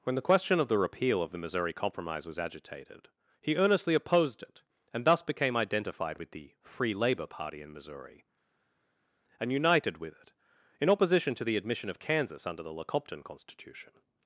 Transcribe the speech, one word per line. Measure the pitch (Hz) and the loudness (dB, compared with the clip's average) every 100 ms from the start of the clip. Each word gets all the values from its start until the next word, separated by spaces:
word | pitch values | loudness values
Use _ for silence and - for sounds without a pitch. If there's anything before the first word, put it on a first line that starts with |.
When | - | -2
the | 127 - | -2 4
question | 190 - 180 | 4 4 2
of | 127 | 4
the | 107 | 2
repeal | 90 - 131 101 | 2 0 2 2
of | 80 | 0
the | 87 | -4
Missouri | 82 90 85 | -4 -2 -2
Compromise | - 101 - 85 78 | -2 -4 -4 -6 -6
was | 82 80 | -6 -6
agitated, | 85 78 - 71 - - - _ _ _ | -6 -8 -14 -14 -14 -20 -20 _ _ _
he | - | -4
earnestly | 151 196 196 - | 2 4 4 4
opposed | 160 - 175 151 - | 0 4 4 4 -2
it, | - - _ _ _ | -20 -20 _ _ _
and | 120 | 0
thus | 127 170 | 4 4
became | - - 135 | 2 -2 0
identified | 120 107 107 98 - 82 | 0 0 -2 -2 -4 -6
with | 78 82 | -6 -12
the | 80 73 _ | -14 -16 _
"free | - - 120 | -20 -2 -2
labor" | 101 120 107 78 | 2 2 0 -4
party | - 78 76 | -8 -10 -10
in | 76 | -14
Missouri, | 76 73 71 65 65 _ _ _ _ _ _ _ _ _ _ _ _ | -14 -12 -14 -14 -20 _ _ _ _ _ _ _ _ _ _ _ _
and | 120 | -2
united | 135 165 170 - 80 | 2 4 4 2 -6
with | 80 - | -10 -12
it, | - _ _ _ _ _ | -20 _ _ _ _ _
in | 156 | 4
opposition | 202 180 175 151 | 4 6 4 2
to | 120 | -2
the | 113 107 | 0 0
admission | 107 117 104 | 0 -4 -4
of | 87 | -8
Kansas | - 156 117 73 87 | -2 0 0 -6 -8
under | 82 | -6
the | 80 | -8
Lecompton | 80 80 147 - 76 | -8 -4 -4 -4 -12
Constitution. | - 71 - - - - - _ _ _ | -12 -16 -18 -20 -18 -18 -20 _ _ _